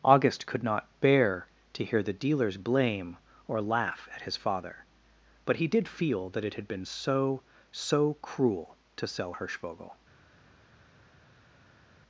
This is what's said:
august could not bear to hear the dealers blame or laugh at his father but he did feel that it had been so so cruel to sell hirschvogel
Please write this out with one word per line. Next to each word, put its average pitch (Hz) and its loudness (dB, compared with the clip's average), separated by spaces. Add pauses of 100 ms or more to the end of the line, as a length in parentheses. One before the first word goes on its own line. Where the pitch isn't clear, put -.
august 135 6
could 117 -4
not 107 -2 (100)
bear 120 4 (260)
to 113 -4
hear 110 2
the 98 -2
dealers 123 0
blame 101 0 (300)
or 110 -2
laugh 107 -2
at - -14
his 110 -6
father 90 -6 (580)
but - 0
he 165 0
did 220 2
feel 104 -2
that 107 -4
it 104 -4
had 104 -10
been 98 -6
so 135 -2 (280)
so 147 0
cruel 104 0 (180)
to - -4
sell 90 -6
hirschvogel - -10 (2000)